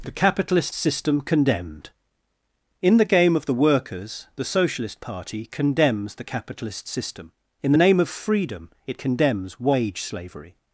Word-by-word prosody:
The - - -10
Capitalist 190 -2 +1
System 150 -3 0
Condemned. 130 - -1 0.9
In 190 +6 +6
the 220 - +6
game 175 -4 +5
of 155 -1 -2
the 135 - +1
workers 125 -7 0
the 135 - -5
Socialist 170 - -1
party 110 +4 -9
condemns 135 -7 0
the - - -11
capitalist - - -9
system. - - -8 0.3
In 140 - +2
the 145 - +6
name 180 +3 +6
of 175 - +3
freedom 130 - -3 0.2
it - - -8
condemns 125 - -1
wage 120 -7 0
slavery. 85 -1 -11
140 Hz, 145 wpm, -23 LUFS, 105-175 Hz, 0.9 s, In